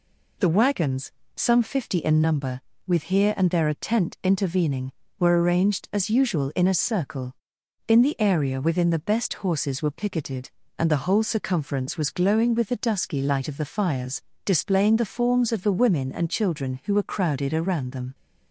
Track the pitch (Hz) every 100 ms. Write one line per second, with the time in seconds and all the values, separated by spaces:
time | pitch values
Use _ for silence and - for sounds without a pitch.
0 | _ _ _ _ 175 175 254 277 147 131
1 | - _ - - - 240 220 277 - 180
2 | - 156 160 151 131 127 - - - 175
3 | - 190 208 208 185 170 156 151 - 233
4 | 165 - 185 190 185 185 165 131 131 _
5 | - _ 175 175 175 175 196 196 - 202
6 | - 233 262 156 139 - 180 185 - 202
7 | 147 135 127 - _ _ _ _ - 226
8 | 262 - 208 175 139 131 147 165 170 165
9 | - 226 - - 190 156 - 131 151 -
10 | 208 165 - 131 127 _ - - 165 147
11 | 175 202 220 220 - 175 143 139 127 -
12 | 147 - 185 220 240 233 233 240 233 202
13 | - 139 139 139 131 143 147 - 190 131
14 | 127 - - - - 180 - 190 208 220
15 | 226 - 240 247 240 214 214 185 240 151
16 | 131 123 170 - 202 156 131 131 - 202
17 | 196 - 175 135 139 160 170 170 127 131
18 | 127 - _ _ _